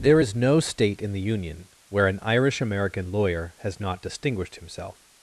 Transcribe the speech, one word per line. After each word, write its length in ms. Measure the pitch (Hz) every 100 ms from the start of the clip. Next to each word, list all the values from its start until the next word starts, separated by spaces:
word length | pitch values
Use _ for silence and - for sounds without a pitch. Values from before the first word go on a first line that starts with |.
There 180 | 117 156
is 160 | 131
no 280 | 113 127 156
State 420 | - - 107 98
in 80 | 104
the 100 | 98
Union 500 | 98 110 85 80 90 _ _
where 180 | 101 98
an 140 | 98
Irish 380 | 110 117 135 -
American 500 | 117 98 98 98 90
lawyer 460 | 101 98 85 85 -
has 220 | 104 90
not 200 | 98 90
distinguished 540 | - - 147 107 87
himself. 540 | - 87 - 95 - _ _